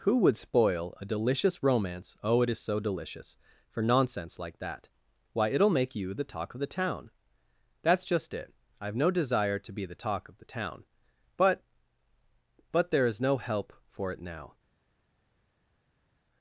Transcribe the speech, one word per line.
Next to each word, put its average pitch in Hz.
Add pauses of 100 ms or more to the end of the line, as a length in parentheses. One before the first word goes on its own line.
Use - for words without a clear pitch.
Who 233
would 170
spoil 92
a 101
delicious 113
romance 101
oh, 117
it 120
is 117
so 107
delicious 90 (340)
for 113
nonsense 117
like 85
that! 82 (460)
Why, 110
it'll 170
make 131
you 95
the 135
talk 87
of 131
the 139
town." 147 (720)
"That's 175
just -
it. - (260)
I 101
have 104
no 151
desire 113
to -
be 101
the 87
talk 101
of 95
the -
town. - (500)
But 185 (1080)
But 170
there 131
is 107
no 135
help 110 (160)
for 95
it 82
now." 82 (1900)